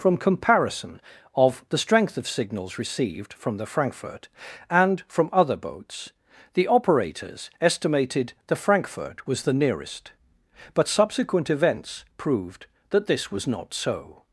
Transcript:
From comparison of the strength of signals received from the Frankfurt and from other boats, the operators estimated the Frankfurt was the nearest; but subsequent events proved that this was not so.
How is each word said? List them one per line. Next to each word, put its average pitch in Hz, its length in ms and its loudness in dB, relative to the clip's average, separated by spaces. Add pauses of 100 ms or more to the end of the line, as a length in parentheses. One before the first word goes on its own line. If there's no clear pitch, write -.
From 185 160 2
comparison 175 800 0 (360)
of 131 340 4
the 160 80 -2
strength 220 400 0
of - 100 -6
signals 101 520 -6
received 101 540 -4
from 110 240 -4
the 104 100 -6
Frankfurt - 640 -4 (380)
and 185 400 4
from 165 240 2
other 156 240 4
boats, - 560 -12 (440)
the 180 120 2
operators 127 840 0 (100)
estimated 147 720 0 (140)
the 165 80 2
Frankfurt - 720 -2
was 131 160 -4
the 139 100 2
nearest; 131 600 -2 (600)
but 156 140 4
subsequent 208 640 0
events 147 540 0 (120)
proved 98 500 -4 (240)
that 208 160 2
this - 260 -2
was 98 120 -6
not 110 280 -4
so. - 600 -6